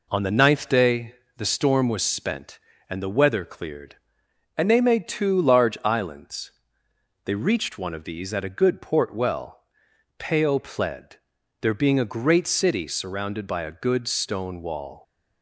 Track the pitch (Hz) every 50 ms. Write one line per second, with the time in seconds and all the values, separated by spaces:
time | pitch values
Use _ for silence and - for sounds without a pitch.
0 | _ _ - 101 101 95 104 120 135 143 147 - - - 139 127 127 123 120 120
1 | 117 113 - _ _ _ _ - 110 - - - - 139 135 135 131 120 110 92
2 | - - - - _ 95 80 69 69 - - _ _ _ _ _ _ _ 92 95
3 | 95 95 101 123 143 147 120 98 85 - - - - 78 73 73 71 71 - _
4 | _ _ _ _ _ _ _ _ _ _ _ - 170 202 226 247 240 247 233 226
5 | - - - - 208 196 190 185 170 135 123 123 123 113 110 - - 107 113 113
6 | 101 82 71 73 73 _ - - - - _ _ _ _ _ _ _ _ _ _
7 | _ _ _ _ _ - 101 101 117 180 233 214 - - - - 95 - 82 80
8 | 78 87 82 82 92 95 107 101 95 98 95 - 190 190 214 185 - - - 156
9 | 123 - - 107 123 113 85 69 64 - - _ _ _ _ _ _ _ _ _
10 | _ _ _ _ - - 165 156 156 147 139 131 - - - - 101 82 69 64
11 | - _ - _ _ _ _ _ _ _ _ _ - 113 107 101 143 143 139 135
12 | 123 104 - 113 117 147 170 175 170 - - - - 180 135 95 80 71 - -
13 | - 95 92 98 101 101 101 107 101 95 95 87 82 78 80 _ - 123 127 127
14 | 120 120 - - - - 104 95 92 92 90 87 82 85 80 73 71 69 - -
15 | - _ _ _ _ _ _ _